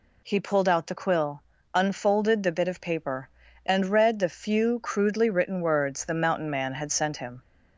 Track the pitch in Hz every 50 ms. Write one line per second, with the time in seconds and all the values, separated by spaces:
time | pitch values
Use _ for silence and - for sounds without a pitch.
0 | _ _ _ _ _ - 208 196 - - 202 196 190 190 175 165 165 - 185 -
1 | - 196 180 165 151 147 147 147 _ _ _ _ _ _ - 180 190 196 190 -
2 | - 208 202 214 208 214 226 214 196 180 160 175 175 180 175 - - 175 170 160
3 | _ 143 131 131 131 _ _ - - - _ - _ - 190 190 190 185 202 214
4 | 220 226 226 208 196 165 - - - 208 214 214 220 233 240 233 - - - 208
5 | 202 208 196 220 226 233 196 180 - - 190 180 170 165 156 147 143 139 139 -
6 | - - 160 165 165 165 151 - 156 151 147 135 131 131 131 135 151 147 - -
7 | 156 151 151 - 135 123 123 127 _ _ _ _ _ _ _